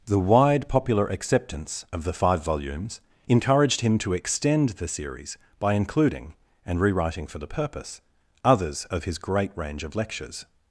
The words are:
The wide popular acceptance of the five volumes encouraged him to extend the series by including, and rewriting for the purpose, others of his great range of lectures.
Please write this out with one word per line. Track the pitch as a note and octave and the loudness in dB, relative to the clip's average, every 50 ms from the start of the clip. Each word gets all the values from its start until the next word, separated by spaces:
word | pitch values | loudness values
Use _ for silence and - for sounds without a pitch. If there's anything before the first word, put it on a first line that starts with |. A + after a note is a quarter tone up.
| _ | _
The | - G2+ G2+ | 2 2 2
wide | F#2 F#2 A2 B2 C#3 C#3+ C#3+ C#3+ C3+ | 4 6 6 8 8 6 4 2 0
popular | - - C3 - B2+ A2+ G2+ G2+ | 2 0 0 2 2 2 2 2
acceptance | - F#2+ - - - C3+ A#2+ - - - C#2+ D#2 - - - - _ - | 0 -2 -6 0 2 2 2 2 -2 -10 -10 -8 -10 -10 -12 -10 _ -8
of | F2 D#2 | -6 -6
the | F2+ E2 | -6 -2
five | - G2 F2+ F#2 E2+ D2 | 2 2 2 2 2 0
volumes | E2 D#2+ D2 C#2+ C#2 C#2+ D#2 G2 A#2 - - _ _ _ _ _ | -2 -2 -2 -4 -6 -8 -8 -8 -10 -12 -14 _ _ _ _ _
encouraged | - A#2+ A#2+ - C3 C3+ C#3+ D3 C3 - - | 2 2 4 4 4 4 4 4 2 2 0
him | A#2 A2+ A2 G#2+ | 2 2 2 2
to | - G#2 F2+ | 0 -2 -4
extend | F2 - - - - - C#3+ D3+ D#3 D3 A#2+ | -4 -2 -4 -4 -2 0 0 2 2 2 0
the | F#2 - F2 | -2 -4 -8
series | E2 - - D2+ C#2 B1+ B1 D2 - - _ _ _ _ _ | -8 -6 -8 -8 -8 -10 -12 -12 -14 -14 _ _ _ _ _
by | G#2 G2+ G#2 | 0 0 2
including, | G2+ G2+ - - D3+ D#3 C#3 - C2 A#1+ D2 - _ _ _ _ _ _ | 2 0 0 2 2 2 2 0 -2 -12 -14 -18 _ _ _ _ _ _
and | F2+ F2 E2+ | -4 0 2
rewriting | F#2+ G#2 F#2+ F2+ E2 E2 D#2+ - D2+ | 2 2 2 2 0 -2 -4 -6 -10
for | - - | -10 -10
the | D2+ D2 | -12 -12
purpose, | - - - D3+ C#3+ - - - - - - _ _ _ _ _ _ _ _ - | -8 -6 -6 -6 -6 -6 -12 -12 -12 -16 -18 _ _ _ _ _ _ _ _ 4
others | B2 C3 G2+ F2+ D2+ C#2+ - - | 4 4 4 2 -4 -6 -8 -8
of | - F#2+ F2+ - | -4 -6 -4 -4
his | F#2+ E2 - | -4 -6 -6
great | - - F#2+ G2+ G2+ - - | -4 -2 0 0 0 -2 -4
range | F2 D#2+ D2 D2 D2+ D#2+ | -8 -8 -6 -6 -8 -10
of | D2+ C#2+ | -6 -4
lectures. | G#2+ A2 - - - - - A#2+ - - _ _ _ _ _ | -4 -6 -4 -6 -12 -12 -12 -14 -16 -16 _ _ _ _ _